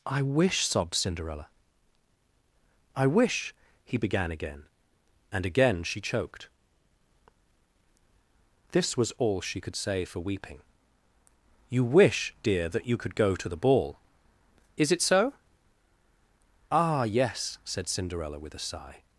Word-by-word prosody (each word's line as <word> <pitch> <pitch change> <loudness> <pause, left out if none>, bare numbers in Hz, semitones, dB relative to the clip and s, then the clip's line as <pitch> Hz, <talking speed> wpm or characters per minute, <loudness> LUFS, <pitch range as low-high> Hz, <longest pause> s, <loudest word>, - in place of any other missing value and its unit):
'I 135 +1 -1
wish,' 155 +7 +3
sobbed 85 -1 0
Cinderella. 80 -6 -3 1.5
'I 135 0 +3
wish,' 230 - +2 0.3
he - - -3
began 90 -3 -1
again, 75 -2 -10 0.7
and 95 -2 -3
again 95 -1 +3
she 85 - -4
choked. - - -5 2.2
This 175 -4 +1
was 120 -1 +1
all 105 -8 -1
she - - -5
could - - -11
say 95 -3 -2
for 90 - -10
weeping. 95 +2 -8 1.1
'You 125 +1 +2
wish, 165 +10 +6
dear, 95 -7 +1
that - - -4
you 120 -1 0
could 95 - -9
go 95 -2 +3
to - - -7
the 85 - -8
ball; 115 - +2 0.8
is 155 +2 +2
it 180 - +3
so?' 200 +9 +5 1.4
'Ah, 155 -6 +3
yes!' 115 -1 -1
said - - -6
Cinderella 85 -5 -4
with 75 0 -15
a - - -13
sigh. - - -9
105 Hz, 130 wpm, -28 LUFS, 85-135 Hz, 2.2 s, wish